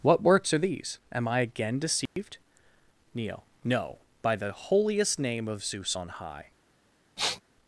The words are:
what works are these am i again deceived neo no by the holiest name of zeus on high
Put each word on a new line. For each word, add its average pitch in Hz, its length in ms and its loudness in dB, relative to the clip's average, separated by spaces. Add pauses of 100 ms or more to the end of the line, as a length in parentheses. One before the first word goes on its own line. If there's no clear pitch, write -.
what 165 220 6
works 180 300 6
are 156 40 2
these 160 400 -2 (160)
am 120 140 -2
i 123 140 2
again 117 380 -2
deceived - 580 -4 (760)
neo 107 300 -6 (200)
no 113 360 -2 (240)
by 113 120 4
the 101 160 -4
holiest 208 680 2
name 117 280 -2
of 107 160 -6
zeus - 320 -6
on 87 140 -6
high 76 360 -12 (1200)